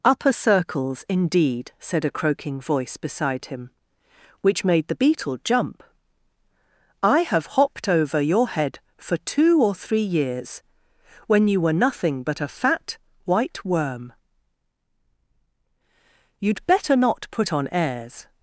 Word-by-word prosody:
"Upper 265 +2 +4
circles, 165 - 0
indeed!" 170 -9 0
said 165 -3 -3
a 150 - +1
croaking 145 -2 -3
voice 135 -2 -3
beside 140 -3 -4
him, 125 -2 -11 0.7
which 195 0 +2
made 165 -4 +3
the - - -3
Beetle 260 - +1
jump, 245 +1 0 1.2
"I 315 - +5
have 165 - 0
hopped 275 -6 +2
over 155 -3 +2
your 205 +12 +2
head 150 -3 -3 0.2
for 170 - -3
two 310 - +3
or 205 -4 +3
three 220 +4 -2
years, 145 -10 -3 0.6
when 210 -1 +5
you 195 -2 +2
were 165 -1 +2
nothing 165 - 0
but 150 +3 -4
a 145 - -2
fat, 260 - -1 0.3
white - - -1
worm. 135 -9 -3 2.3
You'd 210 0 -2
better 360 -6 +3
not 250 -2 +2
put 215 -7 -2
on 140 -2 0
airs. 130 -9 -4
170 Hz, 130 wpm, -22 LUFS, 145-220 Hz, 2.3 s, I